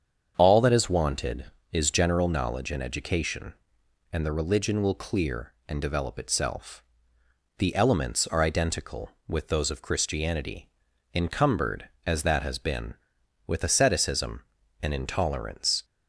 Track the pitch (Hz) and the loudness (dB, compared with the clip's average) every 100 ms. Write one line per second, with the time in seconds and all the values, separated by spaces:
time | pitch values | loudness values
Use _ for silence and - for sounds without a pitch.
0 | _ _ _ - 92 107 123 120 - 90 | _ _ _ 6 8 8 8 4 4 2
1 | 76 67 64 64 65 _ _ 87 80 - | 2 0 -4 -6 -10 _ _ 0 2 2
2 | 87 87 87 78 60 62 64 71 64 - | 4 4 2 0 -2 -4 -6 -6 -4 -8
3 | - 87 78 - - - _ _ _ _ | -2 -2 -2 -8 -12 -16 _ _ _ _
4 | _ 85 78 78 80 104 101 104 98 95 | _ -4 -2 -2 0 0 2 0 0 -2
5 | - 101 78 60 - _ - 73 69 73 | -2 -2 0 -4 -10 _ -8 -4 -2 -2
6 | 65 - - - 65 - - - _ _ | -4 -8 -6 -2 -2 -4 -14 -20 _ _
7 | _ _ _ _ _ _ 90 - 120 95 | _ _ _ _ _ _ 0 4 4 4
8 | 62 - - 82 80 85 82 - - - | 0 -4 -2 2 2 2 -2 -4 -8 -12
9 | - _ - 78 - 78 71 73 - 76 | -12 _ -4 -4 -2 -2 -2 -6 -4 -2
10 | - 78 80 80 - - - _ _ _ | -2 -2 -2 -2 -6 -12 -18 _ _ _
11 | _ 87 85 - 143 107 62 50 - _ | _ -2 -2 0 0 2 -2 -4 -12 _
12 | - 80 82 76 67 65 80 64 55 - | -2 0 2 0 0 -4 -4 -4 -8 -14
13 | _ _ _ _ - 82 90 - 139 85 | _ _ _ _ -6 -2 0 4 4 4
14 | - 69 58 57 _ _ _ _ 76 69 | 0 -2 -6 -10 _ _ _ _ -4 -4
15 | 67 - 85 69 55 - - - - _ | -4 -2 -2 -2 -8 -6 -4 -4 -6 _